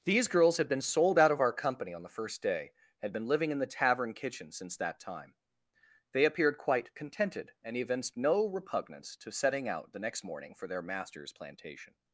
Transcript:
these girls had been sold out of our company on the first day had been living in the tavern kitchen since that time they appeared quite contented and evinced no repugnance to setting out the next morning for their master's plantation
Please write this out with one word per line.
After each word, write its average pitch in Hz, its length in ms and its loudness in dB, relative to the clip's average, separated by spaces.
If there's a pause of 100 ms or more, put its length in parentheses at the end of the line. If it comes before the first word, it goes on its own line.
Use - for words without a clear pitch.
these 214 240 2
girls 170 300 6
had 156 100 0
been 135 140 0
sold 170 380 4
out 156 120 8
of 143 80 0
our 123 140 4
company 127 400 -4
on 85 80 -10
the 87 80 -14
first - 320 -8
day 85 300 0 (320)
had 104 100 -6
been 113 140 -4
living 151 240 2
in 143 80 -2
the 131 80 0
tavern 127 480 0
kitchen 90 360 -10
since 92 260 -10
that 85 220 -4
time 82 360 -12 (760)
they 135 140 6
appeared 151 320 4
quite - 380 0
contented 151 680 -4
and 113 160 -6
evinced 123 400 -4
no 170 300 2
repugnance 117 680 -6
to - 140 -12
setting 135 380 0
out 82 240 -6
the 101 60 -10
next 107 240 -6
morning 76 320 -10
for 95 120 -12
their 90 140 -4
master's 85 520 -8
plantation 73 640 -14 (180)